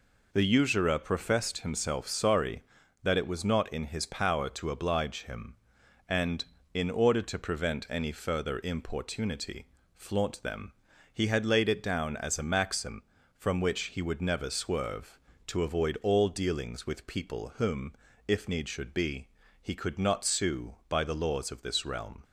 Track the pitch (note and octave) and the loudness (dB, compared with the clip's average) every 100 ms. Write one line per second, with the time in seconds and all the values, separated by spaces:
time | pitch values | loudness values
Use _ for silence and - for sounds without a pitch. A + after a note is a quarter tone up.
0 | _ _ _ G2 G2 B2 C#3 G#2+ F2 D2+ | _ _ _ 2 6 6 6 4 4 2
1 | - F#2 - A2+ - - F2 D2+ - C#2 | 2 -2 2 2 2 -6 -4 -4 -2 -4
2 | - - G#2+ G#2 B1+ A1 _ - _ _ | -4 0 4 4 2 -6 _ -20 _ _
3 | F#2+ F#2 F2 F2 G2 A2 - D#2 D2+ D#2+ | 2 2 2 -2 4 4 2 -4 -4 -6
4 | - - G2 D#2+ C2+ - D#2+ C#2 E2+ E2 | -6 0 2 2 -2 -4 -4 -2 0 0
5 | D2+ - - A#1+ G#1+ - _ _ _ _ | 0 -6 -10 -10 -12 -16 _ _ _ _
6 | - F#2 F2 E2 - - _ F2+ F2+ - | -2 0 0 -2 -6 -14 _ -2 0 4
7 | A#2 A#2 G2+ F2 - D#2+ E2+ D2+ - E2+ | 4 4 -2 -6 -4 0 0 -2 -4 -2
8 | D#2 D2 - D#2+ C#2+ C2 F2+ E2 - C#2+ | -2 -4 -2 -2 -2 -4 -2 -4 -4 -6
9 | - - A2 D2 - - - _ _ _ | -6 -4 -4 -4 -8 -10 -16 _ _ _
10 | - G2+ G2+ - - G#1 G2+ _ _ - | -2 0 0 -2 -8 -8 -12 _ _ -20
11 | _ - G#2+ A2 A2 A2+ G#2+ G2+ G2+ F2 | _ -2 2 2 4 4 4 2 0 0
12 | D#2 C#2+ D2 - D#2 F#2+ F#2+ - - G#1+ | 0 -2 -4 -2 0 2 2 -4 -6 -12
13 | _ _ _ _ G2+ F2+ F2+ - - - | _ _ _ _ 0 2 2 0 -4 -4
14 | E2 D#2+ F2+ E2 C2 - - E2+ A#1+ G#1 | -2 0 0 0 -2 -6 -2 -2 -2 -6
15 | - - _ - - F2+ D#2+ E2+ D#2+ D2+ | -12 -20 _ -18 -4 -2 0 2 2 0
16 | G#2 G2+ G2+ F2 F#2 D2+ A#1+ A#1 - - | 4 4 4 2 0 0 -4 -8 -8 -8
17 | - - D#2 A#1 A1+ - A2 C#2+ C#2 - | -6 -6 -4 -8 -8 -2 -2 -2 -6 -12
18 | - _ - G2+ - F2 D2+ - B1+ F2+ | -20 _ -2 -2 0 -4 -4 -8 -4 -2
19 | E2 C2 - _ - _ - F2 F#2 D2+ | -2 -4 -12 _ -20 _ -8 -4 -4 0
20 | G2+ - - - F#2+ C2 A#1 - _ D#2+ | 0 2 0 2 0 0 -6 -14 _ 0
21 | D#2 D#2 E2 C#2 - C2 B1 - C#2 B1+ | 0 0 0 0 -4 -8 -4 -4 -2 -6
22 | G#1+ G1+ - | -8 -14 -18